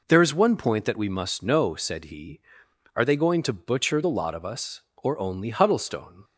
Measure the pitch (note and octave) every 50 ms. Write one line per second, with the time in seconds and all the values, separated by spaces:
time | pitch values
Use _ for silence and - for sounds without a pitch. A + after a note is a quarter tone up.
0 | _ - E3 E3 F3 D3+ D3 E3 G#3+ A#3+ A3+ - - B2 A2 G#2+ G#2+ - G#2+ A2
1 | G#2 G2+ F#2+ F#2 F2+ F2+ - - - G#2 C#3+ D#3+ C3+ F#2 D#2 - - - F2 D#2+
2 | D#2 D2 D2+ D2+ D2+ E2 D3+ - _ _ - - - _ _ _ _ _ _ -
3 | A#2+ C3 D3 C#3+ D#3+ E3+ F3 E3+ D#3 - A#2 F2+ - - A#2+ C3 - - D3+ D3+
4 | D#3 F3+ C3+ F#2+ E2 E2 D#2 E2+ E2 F#2 A#2 - - - - - _ _ _ -
5 | - B2+ D3 - G2 F#2+ F#2 F#2 G2+ A#2 G#2+ - - G#3+ F#3 A2+ - - - D2+
6 | - - F2+ F2+ G2+ _ _